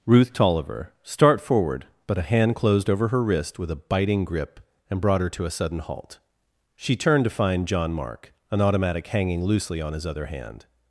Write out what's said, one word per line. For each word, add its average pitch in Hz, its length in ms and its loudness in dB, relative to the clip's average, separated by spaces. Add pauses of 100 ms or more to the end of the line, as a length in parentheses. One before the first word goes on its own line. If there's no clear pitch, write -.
Ruth 123 260 6
Tolliver 82 600 0 (100)
start 147 360 4
forward, 80 460 0 (220)
but 95 100 0
a 90 60 -2
hand 113 320 2
closed 101 340 2
over 104 200 0
her 123 140 0
wrist 90 360 -2
with 85 100 -6
a 80 60 -4
biting 98 500 0
grip 82 340 -6 (300)
and 95 100 -4
brought 95 220 2
her 90 80 0
to - 160 -6
a 82 60 -4
sudden 82 260 -4
halt. - 400 -10 (580)
She - 200 -2
turned 147 300 2
to 113 40 2
find 92 380 0
John 85 260 -2
Mark, 64 400 -10 (160)
an 101 120 0
automatic 95 460 0
hanging 90 360 -2
loosely 92 360 -2
on 76 140 -6
his 78 140 -6
other 76 180 -6
hand. 60 400 -12 (240)